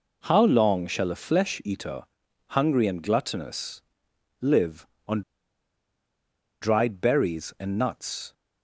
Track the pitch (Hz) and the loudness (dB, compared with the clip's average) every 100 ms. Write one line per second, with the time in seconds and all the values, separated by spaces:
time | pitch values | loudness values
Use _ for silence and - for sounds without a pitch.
0 | _ _ - 175 226 120 107 92 87 - | _ _ 2 4 6 6 4 2 -2 -4
1 | 92 85 - 170 196 - 101 98 - 67 | -4 -4 0 0 0 -6 -6 -6 -6 -10
2 | - _ _ _ _ - 151 131 107 90 | -14 _ _ _ _ 0 2 2 0 -2
3 | 90 110 - 92 69 - - - _ _ | 0 -2 -2 -8 -8 -12 -12 -16 _ _
4 | _ _ _ _ 131 139 85 78 - _ | _ _ _ _ 2 2 2 -6 -20 _
5 | - 107 95 _ _ _ _ _ _ _ | -4 -4 -4 _ _ _ _ _ _ _
6 | _ _ _ _ _ _ 110 107 120 92 | _ _ _ _ _ _ 0 2 2 0
7 | 120 143 98 80 - - 98 101 123 - | 0 2 0 -2 -10 -10 -6 -2 -2 -4
8 | - - - _ _ _ | -12 -12 -14 _ _ _